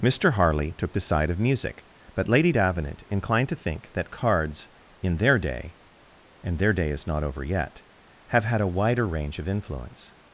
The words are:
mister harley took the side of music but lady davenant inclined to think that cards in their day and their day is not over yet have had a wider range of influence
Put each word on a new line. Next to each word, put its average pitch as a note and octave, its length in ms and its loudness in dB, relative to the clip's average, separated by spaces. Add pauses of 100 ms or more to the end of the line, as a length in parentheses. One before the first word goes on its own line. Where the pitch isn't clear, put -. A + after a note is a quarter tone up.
mister C3+ 300 4
harley D#2+ 420 2
took - 200 -4
the - 60 -2
side D#2 300 2
of F2 100 -2
music - 460 -2 (300)
but F#2+ 120 0
lady D#3 240 4
davenant F#2 600 0
inclined A2+ 400 0
to D#3+ 60 -4
think - 360 -6
that - 180 -6
cards D#2+ 600 -2 (320)
in F2 160 0
their B2 200 4
day D2+ 380 -6 (680)
and F2 160 -2
their G#2 140 4
day F2 180 2
is D2 160 -4
not D2+ 180 -2
over C#2 200 -6
yet E2 400 -4 (440)
have A2+ 180 0
had A2 160 0
a G2 60 2
wider A2 380 0
range D#2 340 -4
of D#2 80 -6
influence D#2+ 680 -6 (200)